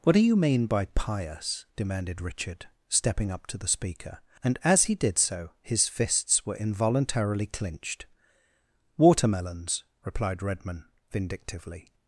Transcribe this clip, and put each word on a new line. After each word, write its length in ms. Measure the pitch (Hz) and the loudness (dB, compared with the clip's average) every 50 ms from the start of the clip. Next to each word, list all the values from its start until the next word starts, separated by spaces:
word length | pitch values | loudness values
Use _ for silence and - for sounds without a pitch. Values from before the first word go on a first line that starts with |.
| - | 4
"What 100 | 170 165 | 6 6
do 60 | 208 | 6
you 160 | 226 233 226 | 6 6 6
mean 300 | 202 165 147 135 120 117 | 4 4 4 4 2 2
by 200 | 110 117 101 95 | 2 2 0 0
pious?" 800 | - - - - - 107 101 90 76 78 - - - - - - _ _ | 2 0 0 0 0 -6 -6 -6 -8 -10 -10 -8 -8 -8 -8 -12 _ _
demanded 460 | - 104 95 98 95 90 90 87 - | -6 -4 -4 -2 -4 -4 -6 -6 -6
Richard, 440 | 87 87 - - - - 87 - - - _ _ _ _ | -8 -8 -8 -8 -8 -8 -8 -12 -16 -20 _ _ _ _
stepping 400 | - - - 113 101 - 107 101 | -2 0 2 2 0 0 -2 -2
up 160 | 92 - - | -4 -8 -10
to 100 | - - | -12 -12
the 100 | 98 - | -6 -2
speaker; 540 | - - - - 92 87 _ - - - - _ _ _ - - | -2 -2 -2 -2 -8 -8 _ -14 -14 -14 -16 _ _ _ -4 -2
and 140 | 127 127 - - | -2 -2 2 2
as 220 | 160 190 185 - | 4 4 4 4
he 100 | - 214 | 2 0
did 240 | - - 110 87 - | 0 0 2 2 2
so, 320 | - - 95 87 85 82 _ _ | 2 2 0 -8 -10 -14 _ _
his 260 | _ - 120 104 - | _ -4 0 0 0
fists 560 | - - - 117 - - - - - - - - | -2 0 -2 0 0 0 -2 0 0 0 0 0
were 120 | 110 98 | -4 -6
involuntarily 920 | - 104 110 104 98 113 110 120 135 139 - - 120 107 104 104 101 107 | -4 -4 -4 0 0 0 2 2 0 0 0 0 -2 0 0 -2 -4 -4
clinched. 640 | - - - 107 90 78 - - - - _ - _ _ _ _ _ _ _ _ _ _ _ _ _ _ _ _ _ _ | -6 -6 -6 -6 -6 -8 -10 -10 -10 -10 _ -12 _ _ _ _ _ _ _ _ _ _ _ _ _ _ _ _ _ _
"Watermelons!" 840 | - 151 175 165 - - 113 101 92 90 90 87 87 87 85 - - _ _ _ _ _ | 8 8 8 8 8 2 2 0 0 -4 -8 -10 -10 -6 -6 -6 -6 _ _ _ _ _
replied 360 | - - - 113 95 95 90 | -6 -4 -4 -4 -4 -4 -4
Redman, 460 | 98 98 98 87 - 95 87 82 - _ _ _ _ _ | -4 -4 -4 -4 -6 -8 -10 -10 -12 _ _ _ _ _
vindictively. 800 | - 104 95 87 95 - _ - - 87 - 82 85 85 - _ _ _ _ | -6 -6 -4 -4 -8 -10 _ -12 -12 -12 -12 -12 -14 -14 -16 _ _ _ _